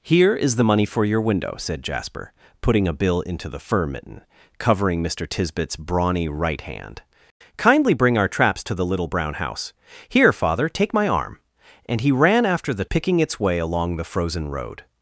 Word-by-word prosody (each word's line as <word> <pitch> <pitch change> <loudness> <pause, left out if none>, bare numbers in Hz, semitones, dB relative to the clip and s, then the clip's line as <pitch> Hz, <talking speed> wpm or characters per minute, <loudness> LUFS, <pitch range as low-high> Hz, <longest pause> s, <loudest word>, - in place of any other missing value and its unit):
"Here 180 +6 +5
is 140 - +1
the 125 - +3
money 105 -2 +4
for 110 +1 -1
your 110 +1 +1
window," 110 -5 -1
said 65 - -6
Jasper, - - -7 0.3
putting 105 -6 +2
a 85 - -2
bill 90 0 0
into 90 -2 -7
the - - -11
fur - - -1
mitten, 70 -3 -11 0.4
covering 100 -7 +1
Mister 85 - -4
Tisbett's - - -3
brawny 90 +1 -1
right 75 0 -3
hand. - - -13 0.6
"Kindly 250 +2 +5
bring 125 -2 +3
our 100 -2 +2
traps - - +2
to - - -5
the 90 0 -2
little 90 -2 -2
brown 75 -4 -3
house; - - -6 0.3
here, - - +7
father, 150 +6 -1
take 205 +5 -1
my 210 -1 +2
arm," - - -3 0.4
and 120 -1 -2
he 140 +3 +3
ran 195 - +5
after 170 -7 -1
the 95 -3 -4
picking 170 +1 +1
its 155 - 0
way 95 -4 +1
along 85 +1 -2
the 85 - -6
frozen 85 -4 -4
road. 70 0 -9
100 Hz, 190 wpm, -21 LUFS, 85-140 Hz, 0.6 s, here